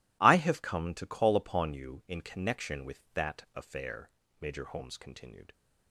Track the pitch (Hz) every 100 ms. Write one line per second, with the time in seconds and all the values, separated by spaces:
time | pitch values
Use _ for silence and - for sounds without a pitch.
0 | _ _ 107 175 160 - - 87 85 87
1 | - - 110 104 - 90 80 69 65 65
2 | - 87 - - 98 123 - 73 67 69
3 | _ - 76 - - - - 69 65 57
4 | - _ _ _ 76 71 69 71 65 -
5 | - 64 64 52 - _ _ _ _